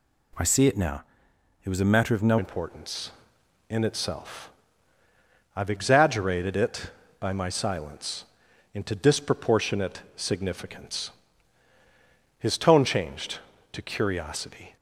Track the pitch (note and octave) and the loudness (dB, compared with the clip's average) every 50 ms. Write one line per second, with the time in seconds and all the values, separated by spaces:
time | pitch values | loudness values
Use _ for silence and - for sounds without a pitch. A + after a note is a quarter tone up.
0 | _ _ _ _ _ _ - - F2+ - - C3 C3+ C#3 - G#2+ F2+ D2+ C#2+ C#2+ | _ _ _ _ _ _ -6 -4 -2 2 4 6 6 6 4 2 -2 -2 -2 -6
1 | - _ _ _ _ _ _ _ _ _ _ _ _ G2 F#2 F2+ G2 G2+ G#2 A2+ | -12 _ _ _ _ _ _ _ _ _ _ _ _ -4 0 2 4 6 6 4
2 | A2+ - A#2+ G2 G#2 A2+ A2 A2+ F#2+ - - F#2 E2 - - D#2 D2+ - - - | 4 2 0 2 4 4 4 4 0 -2 -6 -8 -8 -8 -12 -16 -14 -12 -10 -10
3 | - - - - _ _ _ _ _ _ _ _ _ _ A2 A2+ A2 G#2 - - | -10 -12 -16 -20 _ _ _ _ _ _ _ _ _ _ -2 0 0 -2 -2 -4
4 | - - D#2+ - - - - - - - _ _ _ _ _ _ _ _ _ _ | -6 -6 -6 -8 -12 -14 -16 -16 -16 -20 _ _ _ _ _ _ _ _ _ _
5 | _ _ _ _ _ _ _ _ _ _ _ G2 G2+ G2 G#2+ F#2+ G2 - C3 C#3 | _ _ _ _ _ _ _ _ _ _ _ -6 -4 -4 -4 -4 4 6 6 8
6 | D#3 D#3 B2 A2 F#2 F#2+ F2+ F2+ F2+ G2 F#2 F#2+ A2 - - - - - - - | 6 6 2 -2 -2 0 -2 0 -2 -2 0 0 0 0 -2 -10 -14 -14 -18 -20
7 | _ _ _ _ - F#2+ F#2+ G2 F2+ F2+ - - - G#2 F#2+ E2 D2+ D2 D2+ - | _ _ _ _ -6 -4 -2 -2 -4 -4 -4 -4 -4 -2 -4 -4 -8 -10 -14 -12
8 | - - - - - _ _ _ _ _ _ _ _ _ - G#2 G2 - A2 F#2+ | -10 -10 -10 -12 -14 _ _ _ _ _ _ _ _ _ -10 -10 -6 -6 -6 4
9 | - C#3+ D3 - - - D3 - - - A2+ G#2 - - - G2+ F#2+ F2 - - | 4 4 4 4 0 -2 -4 -2 2 2 2 2 2 0 -2 -2 -4 -4 -6 -10
10 | - - _ - - - G#2 F2 F#2+ F#2 E2 - - - - - - - - - | -18 -18 _ -10 -4 -4 -4 -2 -2 -6 -6 -6 -12 -16 -16 -18 -14 -10 -8 -8
11 | - - - _ _ _ _ _ _ _ _ _ _ _ _ _ _ _ _ _ | -8 -10 -14 _ _ _ _ _ _ _ _ _ _ _ _ _ _ _ _ _
12 | _ _ _ _ _ _ _ _ - A2+ - - - E3+ E3 D3+ C3 - - A2 | _ _ _ _ _ _ _ _ -2 -2 -2 4 6 8 8 8 6 4 0 -2
13 | E2+ C#2 C#2 - - - - - - - _ _ _ _ - - - - - - | -2 -4 -10 -12 -10 -12 -12 -14 -14 -20 _ _ _ _ -12 -12 -10 -10 -2 0
14 | A2+ G2+ F#2 F2 D#2 D2 D#2 - - E2 - - F2+ - - _ | 0 0 0 -2 -4 -6 -10 -10 -10 -12 -16 -20 -20 -20 -20 _